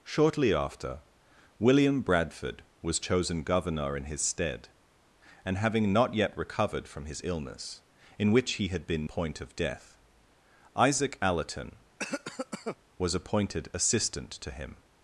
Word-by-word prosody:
Shortly 150 Hz, -2 st, +4 dB
after, 70 Hz, -2 st, -3 dB, 0.6 s
William 140 Hz, +3 st, +6 dB
Bradford 85 Hz, -6 st, 0 dB, 0.2 s
was 85 Hz, 0 st, 0 dB
chosen 90 Hz, -2 st, 0 dB
governor 80 Hz, -5 st, 0 dB
in 70 Hz, -1 st, -6 dB
his 75 Hz, -1 st, -5 dB
stead, -, -, -1 dB, 0.8 s
and 95 Hz, 0 st, -1 dB
having 110 Hz, -1 st, +2 dB
not 120 Hz, +4 st, +5 dB
yet 105 Hz, -3 st, +1 dB
recovered -, -, -2 dB
from 70 Hz, -, -12 dB
his 75 Hz, -2 st, -8 dB
illness, 80 Hz, -8 st, -6 dB, 0.4 s
in 105 Hz, 0 st, +4 dB
which 125 Hz, 0 st, +5 dB
he 100 Hz, -3 st, -1 dB
had 90 Hz, -5 st, -5 dB
been 75 Hz, -3 st, -2 dB
point 75 Hz, -1 st, -5 dB
of -, -, -13 dB
death, -, -, -5 dB, 0.8 s
Isaac 135 Hz, +3 st, +4 dB
Allerton, 90 Hz, -3 st, -1 dB, 1.2 s
was 90 Hz, 0 st, +1 dB
appointed 100 Hz, +2 st, -2 dB
assistant -, -, +2 dB
to -, -, -9 dB
him. -, -, -12 dB
90 Hz, 130 wpm, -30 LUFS, 80-115 Hz, 1.2 s, William